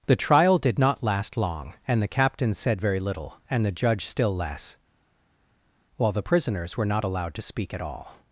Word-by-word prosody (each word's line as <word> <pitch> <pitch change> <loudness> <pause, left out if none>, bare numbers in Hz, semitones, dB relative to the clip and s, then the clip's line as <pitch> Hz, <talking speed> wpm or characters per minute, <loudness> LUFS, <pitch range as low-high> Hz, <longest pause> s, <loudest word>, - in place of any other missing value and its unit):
The 135 - +7
trial 165 +8 +6
did 135 -5 0
not 135 0 +3
last 105 +3 -1
long, 85 -7 -4
and 120 -4 +2
the 105 - 0
captain 135 -3 +1
said 110 -1 0
very 100 -3 +1
little, 95 0 -6
and 120 -4 +1
the 105 - +1
judge 110 +2 0
still 110 -6 0
less, 80 -5 -4 1.2
while 110 - +2
the 105 - -2
prisoners 105 - 0
were 110 - 0
not 105 +1 0
allowed 90 -4 -4
to - - -7
speak - - -4
at - - -6
all. - - -10
105 Hz, 195 wpm, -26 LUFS, 95-125 Hz, 1.2 s, The